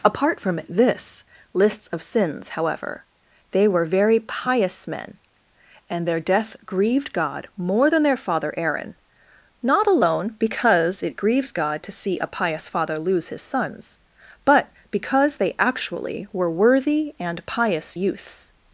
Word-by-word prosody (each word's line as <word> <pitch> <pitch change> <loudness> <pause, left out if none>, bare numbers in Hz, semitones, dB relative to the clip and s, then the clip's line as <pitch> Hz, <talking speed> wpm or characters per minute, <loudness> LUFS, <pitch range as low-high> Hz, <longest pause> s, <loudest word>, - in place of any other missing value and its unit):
Apart 280 +10 +3
from 185 -4 -2
this 230 +8 +2 0.3
lists 210 +2 +2
of 170 -1 -7
sins, 195 - -1
however, - - -4 0.5
they 195 +3 +4
were 175 -5 +2
very 205 +6 +4
pious 225 -4 -1
men, - - -9 0.7
and 170 0 -4
their 165 -1 0
death 200 +6 0
grieved 225 +9 0
God - - -3
more 205 - +2
than 320 -1 +3
their 280 -3 +3
father 160 -8 -2
Aaron, 160 -3 -3 0.7
not 360 - +3
alone 220 - +3
because 200 -5 +3
it - - -5
grieves 255 +7 +1
God 150 -2 -2
to - - -8
see 195 -2 -1
a - - -3
pious 165 -4 -2
father 160 -3 -2
lose 170 +1 0
his - - -2
sons, - - -3 0.4
but 280 -1 +5 0.2
because 270 +8 +2
they - - -1
actually 195 - -1
were 180 -4 -1
worthy 270 - +3
and 170 -1 -6
pious 200 -9 +1
youths. 190 +2 -3
200 Hz, 145 wpm, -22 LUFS, 170-240 Hz, 0.7 s, but